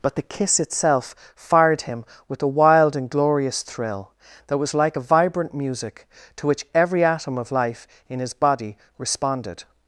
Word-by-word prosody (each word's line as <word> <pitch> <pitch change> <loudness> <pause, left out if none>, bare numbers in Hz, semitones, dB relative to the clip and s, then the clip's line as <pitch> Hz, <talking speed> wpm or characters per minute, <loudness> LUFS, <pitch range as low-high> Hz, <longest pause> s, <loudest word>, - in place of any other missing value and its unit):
But 140 0 -2
the - - -3
kiss 185 +8 +1
itself 150 -4 0 0.2
fired 160 -3 +4
him 115 -2 -10 0.2
with 135 0 -9
a 145 - +1
wild 155 +1 +6
and 130 -3 -5
glorious 145 -2 0
thrill 105 -5 -8 0.4
that 140 - -1
was 145 +1 -3
like 150 +1 +1
a - - -4
vibrant 165 +4 +2
music 130 -7 -7 0.3
to - - -7
which 145 - 0
every 175 +1 +3
atom 160 -5 0
of 120 0 -7
life 120 -3 -3 0.2
in 130 0 -9
his 125 -1 -6
body 125 -6 -1 0.2
responded. 130 -7 -4
140 Hz, 170 wpm, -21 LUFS, 125-155 Hz, 0.4 s, wild